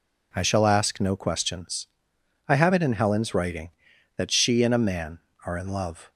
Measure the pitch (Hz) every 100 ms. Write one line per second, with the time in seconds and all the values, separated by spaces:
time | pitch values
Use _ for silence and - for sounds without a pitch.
0 | _ _ _ 92 90 110 107 104 - -
1 | 95 98 - 82 - 87 87 - - _
2 | _ _ _ _ - 139 170 185 151 110
3 | 107 104 113 98 87 82 80 _ _ _
4 | _ - 92 - - 117 120 120 110 90
5 | 80 85 _ _ - 87 92 98 90 85
6 | -